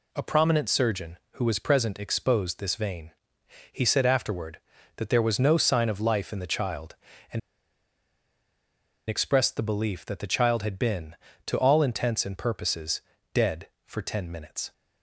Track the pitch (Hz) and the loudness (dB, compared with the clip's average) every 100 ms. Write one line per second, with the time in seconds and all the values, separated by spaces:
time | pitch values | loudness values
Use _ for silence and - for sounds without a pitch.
0 | _ - - 151 160 156 120 - 123 95 | _ -8 0 2 4 4 2 2 2 0
1 | 85 85 _ - 117 107 - 139 110 98 | -6 -12 _ -2 0 0 2 4 4 -4
2 | 104 - - 117 90 - 95 - 104 87 | -6 -2 2 2 0 -6 -6 -4 -4 -4
3 | 80 _ _ _ _ - - - 120 139 | -12 _ _ _ _ -20 -20 -2 2 4
4 | 123 131 - 92 80 80 _ - - - | 4 2 0 -6 -6 -12 _ -20 -20 -8
5 | - 120 113 107 135 165 - 123 117 101 | 2 4 4 2 4 4 4 2 2 0
6 | 110 107 95 101 90 - 98 78 78 - | 0 0 -2 -6 -4 -4 -2 -4 -10 -18
7 | - - - 113 _ _ _ _ _ _ | -20 -20 -10 -10 _ _ _ _ _ _
8 | _ _ _ _ _ _ _ _ _ _ | _ _ _ _ _ _ _ _ _ _
9 | - 107 - 135 - - 110 104 110 92 | -6 -4 2 2 2 -2 -2 0 -2 -4
10 | - 101 95 - 120 117 104 95 117 95 | -6 -6 -4 0 2 2 -2 -2 -2 -2
11 | 80 - - _ - 123 131 156 139 - | -6 -16 -20 _ -6 2 4 4 2 0
12 | 123 110 101 95 120 110 - 82 78 - | -2 0 -4 -2 -4 -2 -4 -4 -6 -8
13 | _ _ _ 120 107 80 - _ _ - | _ _ _ 0 0 -2 -12 _ _ -8
14 | - 107 87 82 80 - - _ _ _ | -4 -6 -4 -8 -10 -10 -12 _ _ _